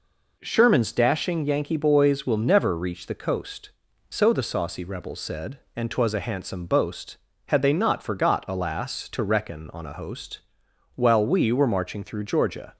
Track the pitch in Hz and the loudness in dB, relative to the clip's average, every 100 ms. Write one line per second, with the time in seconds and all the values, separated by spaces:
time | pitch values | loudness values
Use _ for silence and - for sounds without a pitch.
0 | _ _ _ _ - - 240 156 110 - | _ _ _ _ -2 4 6 6 2 2
1 | 120 156 - 170 143 143 147 156 151 147 | 4 4 -2 -2 0 -2 -2 0 4 6
2 | 143 139 - 107 113 196 120 82 90 90 | 6 2 0 0 4 4 2 0 -2 -6
3 | - 107 - 113 - - - _ _ _ | -8 -6 -2 -4 -4 -14 -18 _ _ _
4 | _ - 214 175 120 101 87 - 87 92 | _ 2 4 4 -2 -2 -2 -4 -6 -8
5 | 85 - - 78 85 139 _ - 117 - | -8 -10 -8 -6 -8 -10 _ -6 -4 0
6 | 117 101 104 98 - 92 87 143 87 - | 0 0 -2 -6 -6 -8 0 0 0 -6
7 | - - _ _ _ 147 139 160 214 - | -16 -18 _ _ _ 2 2 2 0 -2
8 | - 98 165 107 - 95 85 80 131 - | -4 0 0 0 -2 -4 -2 -4 -6 -10
9 | - - 101 107 - 80 78 85 78 76 | -8 -6 0 0 -2 -12 -12 -12 -10 -10
10 | 82 123 - - _ _ _ _ _ - | -10 -10 -14 -18 _ _ _ _ _ 0
11 | 120 113 107 185 113 123 135 95 90 104 | 4 4 4 2 2 2 2 0 -2 -8
12 | 98 107 104 160 110 - - | -8 -8 -2 0 0 -2 -12